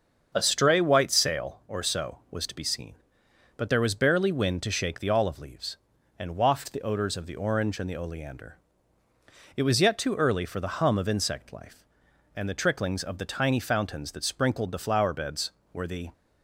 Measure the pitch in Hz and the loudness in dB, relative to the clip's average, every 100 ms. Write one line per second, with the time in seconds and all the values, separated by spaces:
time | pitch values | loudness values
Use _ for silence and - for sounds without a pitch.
0 | _ _ _ 113 - - 143 170 165 139 | _ _ _ 0 0 4 4 6 6 6
1 | 135 - - 76 64 - - 98 - 92 | 6 2 2 -2 -6 -10 -10 -4 -2 -2
2 | 65 - _ 85 - - 78 - 55 - | -4 -10 _ -8 -8 -6 -6 -6 -8 -18
3 | _ _ _ _ _ - 113 123 117 101 | _ _ _ _ _ -6 0 2 2 4
4 | 139 175 196 151 95 90 107 - 90 - | 4 6 2 2 2 0 -2 -2 -2 -2
5 | 98 110 101 73 71 60 - - _ _ | 2 4 2 -2 -14 -12 -12 -12 _ _
6 | _ _ 90 85 123 - - - 107 104 | _ _ -8 2 2 2 -4 -6 -2 0
7 | 101 92 82 - 104 110 107 98 92 82 | -2 -4 -8 -6 0 0 0 -2 -6 -6
8 | 85 80 73 64 55 - _ _ _ _ | -6 -8 -10 -14 -18 -20 _ _ _ _
9 | _ _ _ - - - 139 120 202 226 | _ _ _ -20 -10 0 2 4 4 2
10 | 269 190 147 92 90 101 90 - 160 104 | -4 2 2 2 -2 -6 -6 0 2 4
11 | 95 104 - 69 - - - - _ _ | 2 0 -2 -6 -10 -18 -16 -20 _ _
12 | _ _ _ - 98 92 180 - 95 92 | _ _ _ -8 -6 0 0 0 -2 -2
13 | - 92 95 - 135 127 - 110 101 76 | -4 -6 -8 -2 0 0 0 0 0 -6
14 | 73 78 - - 131 117 101 92 - 107 | -10 -6 -8 0 -2 0 -4 -4 0 2
15 | 101 80 73 76 - _ _ - 87 90 | 2 0 -6 -4 -8 _ _ -8 -6 -6
16 | 85 _ _ _ | -8 _ _ _